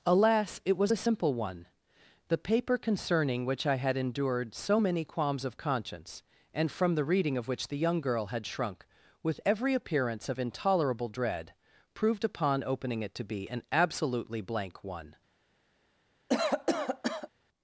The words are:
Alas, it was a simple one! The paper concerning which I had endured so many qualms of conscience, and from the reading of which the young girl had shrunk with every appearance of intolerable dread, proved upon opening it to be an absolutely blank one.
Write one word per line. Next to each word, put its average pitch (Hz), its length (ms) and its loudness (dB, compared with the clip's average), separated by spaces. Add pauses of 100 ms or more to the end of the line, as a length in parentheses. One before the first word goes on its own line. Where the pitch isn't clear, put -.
Alas, 214 600 4
it 185 120 2
was 202 160 2
a 220 140 0
simple 214 300 2
one! 95 340 -4 (600)
The 165 80 2
paper 247 400 0
concerning 156 720 0
which 131 200 -2
I 139 100 4
had 131 200 0
endured 127 580 -2
so - 240 0
many 180 280 2
qualms 143 420 -2
of 123 100 -4
conscience, 113 680 -4 (280)
and 156 200 0
from 175 240 2
the 151 80 2
reading 156 340 2
of 117 100 -4
which 127 200 -4
the 143 100 -6
young 165 240 0
girl 117 260 0
had 117 160 -4
shrunk - 420 -6 (360)
with 160 240 -2
every 226 300 2
appearance 127 520 -2
of 131 120 -2
intolerable 127 680 0
dread, 104 440 -4 (400)
proved 220 300 0
upon 143 400 0
opening 123 400 -2
it 101 100 -6
to 120 100 -6
be 101 260 -4
an 151 120 -4 (100)
absolutely 123 720 0
blank 98 420 -6
one. 82 320 -10 (2500)